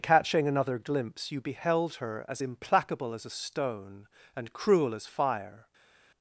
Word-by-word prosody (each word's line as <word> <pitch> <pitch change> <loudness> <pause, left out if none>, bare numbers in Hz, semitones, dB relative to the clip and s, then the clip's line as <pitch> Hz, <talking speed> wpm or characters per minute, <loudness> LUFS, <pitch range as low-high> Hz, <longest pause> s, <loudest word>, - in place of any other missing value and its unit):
Catching 160 -1 +6
another 135 -3 +1
glimpse, 130 +2 -3
you 140 -2 -5
beheld 165 +4 0
her 115 -7 -7
as 135 +1 -6
implacable 135 +1 0
as 115 - -10
a - - -10
stone 105 -8 -5 0.3
and 120 -3 -9
cruel 155 - +4
as 105 - -9
fire. - - -2
135 Hz, 145 wpm, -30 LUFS, 115-160 Hz, 0.3 s, Catching